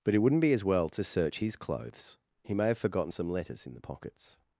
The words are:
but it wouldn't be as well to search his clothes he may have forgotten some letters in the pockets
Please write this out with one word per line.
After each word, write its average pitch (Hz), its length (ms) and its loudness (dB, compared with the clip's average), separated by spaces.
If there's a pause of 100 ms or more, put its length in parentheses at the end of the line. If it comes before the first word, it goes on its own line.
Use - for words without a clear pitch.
but 104 120 4
it 104 40 8
wouldn't 135 220 6
be 156 120 6
as 101 120 0
well 92 240 4
to 101 140 -4
search 82 360 0
his 110 180 -2
clothes - 600 -8 (260)
he 104 100 -6
may 104 140 2
have 117 100 2
forgotten 92 360 -2
some 87 200 -4
letters 90 360 -6
in 62 80 -12
the 60 60 -16
pockets - 580 -14 (220)